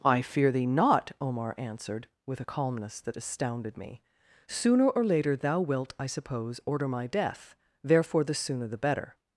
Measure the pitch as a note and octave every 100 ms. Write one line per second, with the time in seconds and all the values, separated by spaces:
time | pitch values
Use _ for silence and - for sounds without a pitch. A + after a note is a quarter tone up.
0 | C#3 B2 B2+ D3 C#3 B2+ B2 C3+ B3+ F#3
1 | - - C#3 B2 A2+ - B2 A2 - G#2+
2 | A#2+ _ - C3 B2 - C3+ A#2+ G#2 -
3 | - - - - B2+ A#2 A2 G#2+ F#2+ B2
4 | _ _ _ _ - - A#3+ B3 C4+ -
5 | A3+ D#3+ D3 C#3 C#3+ E3+ D#3+ C3+ C3+ -
6 | C3+ - - B2 A2+ A#2+ - C#3+ C#3 B2
7 | B2 G3+ F#3+ - - _ _ _ C#3 E3
8 | D#3+ E3 D3 D3 - C3 A#2 A2 C#3+ C#3
9 | - _ _